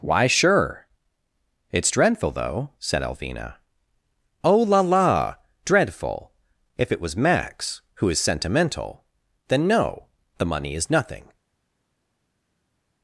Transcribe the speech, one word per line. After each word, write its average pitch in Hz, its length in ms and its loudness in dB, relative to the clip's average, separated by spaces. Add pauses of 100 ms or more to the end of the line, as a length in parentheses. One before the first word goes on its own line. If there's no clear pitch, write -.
Why 82 240 2
sure!" 156 600 2 (840)
"It's 90 200 0
dreadful, 165 400 2
though,!" 67 480 -6
said 71 240 -4
Alvina. 62 540 -10 (840)
"Oh 185 140 6
la 202 240 4
la! 175 540 2 (280)
Dreadful! 104 680 0 (440)
If 127 160 -2
it - 100 -2
was 82 140 -6
Max, 120 680 -2 (120)
who 104 140 0
is 80 100 0
sentimental, 90 840 -4 (460)
then 147 180 0
no, 170 400 -2 (320)
the 98 60 -2
money 73 280 -6
is 82 160 -6
nothing. 143 400 -4 (1700)